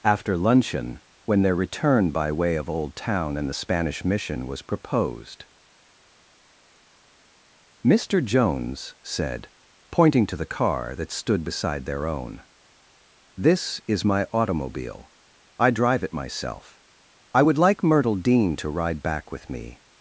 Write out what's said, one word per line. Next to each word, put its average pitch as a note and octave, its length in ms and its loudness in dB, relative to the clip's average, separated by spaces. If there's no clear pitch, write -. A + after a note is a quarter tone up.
After G#2 320 2
luncheon, F2 640 2
when G#2 160 4
their F#2+ 120 4
return G2 560 2
by D2+ 220 -2
way E2+ 240 0
of D2+ 140 -4
Old D#2 260 -4
Town E2 400 -2
and C#2+ 140 -4
the C2+ 100 -6
Spanish E2 460 -2
Mission D#2 420 -2
was C2+ 160 -8
proposed, D2 800 -4
Mister F#3 380 4
Jones F2 840 0
said, B1 460 -6
pointing C#3+ 380 4
to F#2+ 80 -6
the D#2+ 100 -4
car C2 480 -2
that E2 160 -6
stood F#2+ 320 -2
beside D2+ 440 -6
their C#2+ 200 -4
own: B1 380 -6
"This D#3 520 0
is G#2 160 0
my G2 280 2
automobile. C2+ 760 -4
I B2 140 4
drive B2 320 0
it - 80 -6
myself. B1+ 680 -8
I B2+ 80 6
would D3 160 4
like F#3 260 4
Myrtle C#3 340 4
Dean G2+ 400 4
to D#2 120 -6
ride E2 320 -2
back D#2 320 -4
with - 160 -12
me A#1+ 320 -10